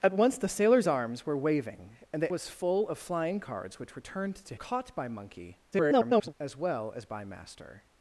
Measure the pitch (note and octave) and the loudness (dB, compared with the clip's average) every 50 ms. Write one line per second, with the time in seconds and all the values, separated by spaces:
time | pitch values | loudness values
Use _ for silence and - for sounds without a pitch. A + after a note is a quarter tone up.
0 | - F#3+ F#3+ G3 A3 C4 C4+ - - F#3+ - - G#3 A3 B3 B3+ G3+ F3 C#3+ B2+ | 4 4 6 6 4 4 4 2 -4 -4 2 4 6 8 8 8 6 4 2 2
1 | A#2+ A2+ A#2+ B2 - D#3+ D3 C#3 C3+ D#3 D#3 D3 A#2+ A2+ - F#2 F#2 G2 A2+ - | 0 -2 -4 -6 -4 -2 -2 0 2 2 2 2 0 -4 -10 -12 -16 -18 -18 -20
2 | - _ - D#3 E3 D3+ G3+ A#3 - - - - F#3 F3 F#3 G3 G#3+ G#3 D#3 - | -14 _ -2 -2 0 0 0 -4 -6 -10 -8 -4 -2 0 2 2 0 -2 -4 -8
3 | - - F3 E3+ D#3+ E3 F#3+ G#3 - - A#2 F#2+ - - - - B2 - - C3+ | -6 -4 -2 -2 0 -2 -2 -4 -6 -6 -8 -6 -6 -8 -10 -12 -14 -12 -12 -16
4 | - - - F#3+ G3 G3 F#3+ - - - C3 - - - B3 B3+ B3+ - - - | -16 -10 -8 -6 -6 -6 -6 -10 -14 -16 -14 -14 -8 -4 -4 -4 -4 -6 -8 -8
5 | C3+ B2 A2+ G#2 G2+ G2 - F#2+ F2 F2 F#2 _ _ _ - F#3+ D#3+ D3 D3 B3+ | -6 -6 -8 -10 -12 -14 -14 -16 -16 -16 -16 _ _ _ 0 2 4 6 6 4
6 | - A#2 B3 G#3+ - - - _ D3+ C3+ - C3+ E3 F3+ D3+ A#2 A2 A2 - A#2+ | 6 6 4 2 2 0 -10 _ -8 -8 -6 -4 -4 -2 -2 -2 -4 -6 -8 -10
7 | G#2+ _ A2 G#2 G2+ G2 F#2+ F2+ F2 - - - - - - G3+ _ _ _ _ | -10 _ -10 -10 -8 -10 -12 -14 -16 -18 -18 -18 -18 -18 -18 -20 _ _ _ _